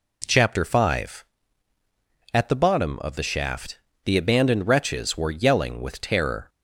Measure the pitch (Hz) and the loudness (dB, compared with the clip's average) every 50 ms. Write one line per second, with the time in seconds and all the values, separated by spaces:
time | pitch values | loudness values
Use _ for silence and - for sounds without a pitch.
0 | _ _ _ _ - - - 131 120 107 - 95 82 - - 123 113 87 67 60 | _ _ _ _ -6 2 4 4 4 4 2 -2 -2 2 2 2 4 2 0 -2
1 | 53 - - - - _ _ _ _ _ _ _ _ _ _ _ _ _ _ _ | -4 -8 -14 -20 -20 _ _ _ _ _ _ _ _ _ _ _ _ _ _ _
2 | _ _ _ _ _ - - 117 - - 127 131 170 185 196 156 92 76 69 - | _ _ _ _ _ -2 0 0 0 0 0 2 4 2 4 2 0 -2 -4 -6
3 | - 73 67 - 73 - - 76 69 67 64 - - - - _ _ _ _ _ | -8 -8 -6 -6 -6 -4 -4 -4 -4 -4 -6 -8 -10 -16 -16 _ _ _ _ _
4 | _ - 98 92 82 101 117 123 135 127 120 107 90 101 127 143 - - - 64 | _ 0 0 2 2 2 2 4 4 2 2 0 2 2 2 2 2 -2 -6 -4
5 | - - - - 80 78 76 78 107 131 139 98 71 60 60 58 62 65 - - | -6 -6 -4 -2 -2 -4 -2 2 2 2 4 2 0 -4 -6 -8 -10 -10 -10 -10
6 | - - 110 95 78 65 58 53 - _ _ _ | -6 -2 0 0 0 0 -4 -6 -10 _ _ _